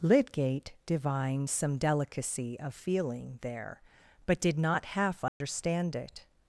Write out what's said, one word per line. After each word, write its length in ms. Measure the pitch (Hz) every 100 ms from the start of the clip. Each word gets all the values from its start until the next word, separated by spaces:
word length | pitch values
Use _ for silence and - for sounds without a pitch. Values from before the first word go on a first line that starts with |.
Lydgate 680 | 165 262 254 - 135 135 - - -
divined 600 | 165 143 135 131 135 139
some 280 | - 151 139
delicacy 800 | 151 147 139 - - - 120 120
of 160 | 143
feeling 640 | - - 185 156 120 127 127
there, 400 | 127 117 104 - - - - - -
but 140 | 175
did 180 | 175 151
not 280 | 160 165 -
half 380 | 196 196 180
understand 680 | 127 _ 143 - 165 170 175
it. 300 | 123 127 - - _